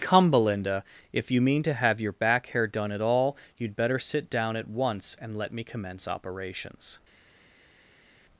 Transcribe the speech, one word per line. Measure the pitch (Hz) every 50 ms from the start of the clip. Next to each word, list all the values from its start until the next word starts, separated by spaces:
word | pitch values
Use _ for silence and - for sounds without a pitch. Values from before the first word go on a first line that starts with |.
Come, | - - 185 185 185 170
Belinda, | 143 123 110 107 101 101 95 98 98 98 - - - - - _ -
if | 123 117 -
you | 131 123
mean | 123 131 139 147 -
to | 160 143
have | 110 123 117 107 110
your | 110 104
back | 98 _ 113 113 117 123 -
hair | - - 123 113
done | 107 - 110 104 104
at | 104 101
all, | 110 113 120 127 131 139 143 - - - _
you'd | _ 120 107 101
better | - 117 117 131 127
sit | - - - 151 - -
down | - 120 113 113 113
at | 110 -
once | - 107 117 131 123 107 98 - - - -
and | - 113 107
let | 107 104 98 -
me | 117 113
commence | - - 117 98 92 92 92 -
operations." | 92 92 95 - 92 92 95 95 92 95 - - - - _ - - - - _ _ _ _ _ _ _ _ _ _ _ _ _ _ _ _ _ _ _ _ _ _ _ _ _ _ _